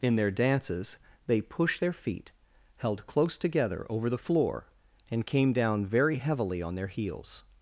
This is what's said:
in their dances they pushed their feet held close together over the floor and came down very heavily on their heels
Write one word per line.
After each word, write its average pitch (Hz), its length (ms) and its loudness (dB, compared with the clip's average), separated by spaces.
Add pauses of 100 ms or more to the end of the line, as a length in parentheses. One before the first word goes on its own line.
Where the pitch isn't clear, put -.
in 120 140 4
their 104 160 2
dances 120 640 0 (300)
they 113 140 2
pushed - 420 -2
their 175 120 0
feet - 380 -8 (460)
held 107 300 -4
close 160 300 2
together 131 520 -2
over 110 200 -2
the 120 80 0
floor 120 500 0 (440)
and 113 160 -2
came 135 260 2
down 110 320 2
very 135 320 2
heavily 117 460 -2
on 85 140 -4
their 95 120 -4
heels - 560 -8 (180)